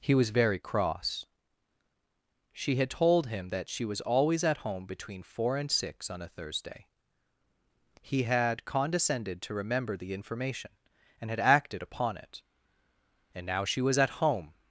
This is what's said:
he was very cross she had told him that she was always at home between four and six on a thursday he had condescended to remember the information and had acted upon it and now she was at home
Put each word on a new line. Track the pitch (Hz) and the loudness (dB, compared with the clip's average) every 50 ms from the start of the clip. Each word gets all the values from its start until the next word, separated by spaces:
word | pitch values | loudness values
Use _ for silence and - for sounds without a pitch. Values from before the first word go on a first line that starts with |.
he | - - 139 | 4 4 6
was | 131 123 110 | 6 4 4
very | 107 123 117 110 98 87 | 4 4 4 4 2 0
cross | - - - 107 95 82 80 85 - - - - - _ _ _ _ _ _ _ _ _ _ _ _ _ _ _ _ _ _ _ _ _ _ _ _ _ | -4 -2 0 2 2 2 0 -2 -4 -6 -6 -6 -14 _ _ _ _ _ _ _ _ _ _ _ _ _ _ _ _ _ _ _ _ _ _ _ _ _
she | _ - - 143 131 | _ -6 -2 -2 0
had | 131 135 131 | 0 0 -2
told | - - 165 170 175 170 151 | 0 2 4 6 6 4 2
him | 120 110 98 92 92 | 0 -6 -6 -6 -4
that | 95 95 87 - | -4 -6 -4 -6
she | - - 120 | -6 -4 -4
was | 107 104 101 | -4 -4 -4
always | - - 120 131 143 156 165 160 170 | -2 2 4 4 4 4 2 2 2
at | 160 151 | 0 0
home | - - 110 98 92 95 | 0 -4 -6 -6 -6 -6
between | 95 95 - - - 101 92 90 | -8 -10 -10 -10 -12 -12 -12 -14
four | - - - 113 120 135 | -12 -4 -2 0 0 0
and | 143 143 143 | -2 -2 -2
six | - - - 85 - _ - - | -2 -2 -2 -4 -10 _ -10 -10
on | 92 87 | -8 -8
a | 87 | -8
thursday | 85 _ - 82 76 76 - - - - 104 - _ _ _ _ _ _ _ _ _ _ _ _ _ _ _ _ _ _ _ _ _ _ - | -10 _ -10 -10 -6 -8 -8 -8 -8 -14 -14 -18 _ _ _ _ _ _ _ _ _ _ _ _ _ _ _ _ _ _ _ _ _ _ -20
he | _ - 143 131 123 | _ -4 -2 -2 0
had | 117 123 123 120 120 117 - _ | 2 2 2 2 2 0 -2 _
condescended | - - 135 135 156 165 175 - - 143 123 110 95 92 90 - | -2 0 0 0 2 0 0 0 0 0 -2 -2 -6 -6 -6 -8
to | - 104 | -6 -4
remember | 104 101 107 120 127 123 107 101 | -4 -2 0 0 -2 0 -2 -6
the | 90 92 92 98 | -6 -4 -6 -6
information | 98 101 - 117 117 127 135 123 - - - _ _ _ _ _ _ _ _ _ _ | -6 -6 -8 -6 -4 -4 -4 -6 -8 -12 -14 _ _ _ _ _ _ _ _ _ _
and | 113 110 | -6 -6
had | 113 107 | -2 4
acted | 101 123 139 147 - - - 92 - | 8 8 8 8 6 -2 -8 -8 -8
upon | - - - 127 113 98 | -10 -2 -2 -2 -2 -2
it | - - _ - - _ _ _ _ _ _ _ _ _ _ _ _ _ _ _ _ _ _ _ | -6 -14 _ -20 -20 _ _ _ _ _ _ _ _ _ _ _ _ _ _ _ _ _ _ _
and | 90 90 | -10 -4
now | 90 92 95 98 | -2 -2 0 0
she | - - 131 | -2 0 0
was | 127 135 135 135 | 2 2 4 4
at | 135 - | 2 2
home | - - 165 156 139 98 80 76 - _ _ _ | 2 0 2 2 2 0 -6 -12 -18 _ _ _